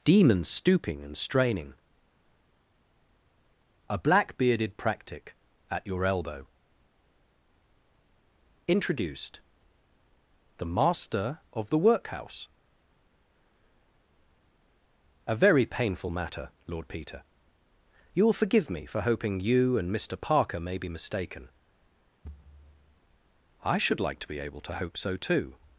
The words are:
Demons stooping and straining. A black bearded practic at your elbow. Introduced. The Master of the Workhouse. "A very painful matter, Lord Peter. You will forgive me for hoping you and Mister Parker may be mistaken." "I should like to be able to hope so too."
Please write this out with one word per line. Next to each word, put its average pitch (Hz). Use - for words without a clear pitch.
Demons 139
stooping 85
and 73
straining. 107
A 101
black 180
bearded 113
practic -
at 92
your 92
elbow. 78
Introduced. 135
The 87
Master 113
of 110
the 156
Workhouse. -
"A 113
very 143
painful 95
matter, 85
Lord 82
Peter. -
You 190
will 226
forgive 202
me 78
for 107
hoping 104
you 127
and 90
Mister 104
Parker 131
may 87
be 90
mistaken." 82
"I 143
should -
like 76
to -
be 76
able 71
to 87
hope 87
so 92
too." 92